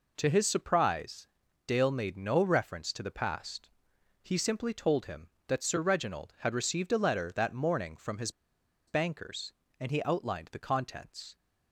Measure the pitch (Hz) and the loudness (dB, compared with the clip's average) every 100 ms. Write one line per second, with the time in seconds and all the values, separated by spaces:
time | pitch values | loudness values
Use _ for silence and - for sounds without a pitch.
0 | _ - 147 185 214 180 - 175 127 80 | _ -2 2 4 2 -2 2 4 4 2
1 | 78 - - _ _ _ - 123 135 135 | -6 -14 -20 _ _ _ 0 4 4 2
2 | 98 95 98 143 196 151 - 87 - - | -4 -4 2 2 6 2 2 -8 -8 -6
3 | 95 - 110 78 - - _ _ _ _ | -6 -2 -2 -2 -8 -14 _ _ _ _
4 | _ _ - 180 - 220 233 - - 143 | _ _ -4 0 0 -2 -4 0 2 2
5 | - 78 87 _ - 131 - 170 170 190 | 0 -12 -14 _ -4 -2 0 0 2 2
6 | 113 78 80 _ 120 120 - 165 180 226 | 0 -6 -10 _ -2 0 0 -2 0 2
7 | 196 104 85 - 113 123 156 160 85 80 | 4 2 0 0 0 2 0 0 -2 -6
8 | - 104 113 - _ _ _ _ _ 151 | -8 -4 -6 -8 _ _ _ _ _ 0
9 | 170 160 - - - _ _ _ 131 147 | 0 -4 -10 -10 -12 _ _ _ -2 0
10 | - 175 120 90 82 - - 131 127 - | 2 0 0 -4 -6 -12 0 0 0 -10
11 | - - - - _ _ _ | -14 -16 -18 -20 _ _ _